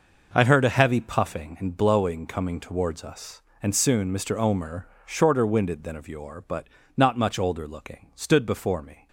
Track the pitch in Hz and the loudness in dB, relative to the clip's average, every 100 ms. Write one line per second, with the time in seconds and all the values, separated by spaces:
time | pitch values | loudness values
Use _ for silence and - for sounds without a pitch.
0 | _ _ _ 117 120 139 123 131 135 123 | _ _ _ 2 6 6 4 4 4 2
1 | - - 101 - 76 85 95 87 104 107 | 0 -2 -2 -4 -10 -6 -6 2 4 4
2 | 92 82 82 - 90 85 - 90 87 78 | 2 -4 -8 -4 -4 -6 -6 -4 -4 -4
3 | 73 - - - _ _ 104 - - 117 | -14 -16 -18 -20 _ _ -4 0 2 2
4 | 92 95 - 107 110 98 78 85 - _ | 0 -4 -4 0 2 0 -2 -10 -12 _
5 | - - 160 131 110 110 92 78 82 78 | -14 2 4 4 2 2 0 -4 -8 -12
6 | 80 76 73 82 - 82 - _ _ - | -12 -14 -12 -16 -8 -8 -8 _ _ 2
7 | 135 120 110 - 92 82 76 76 - 85 | 2 2 -2 0 -2 -2 -8 -12 -14 -18
8 | - - - 156 110 101 107 87 73 - | -20 -18 2 2 2 -4 -2 -4 -6 -20
9 | _ | _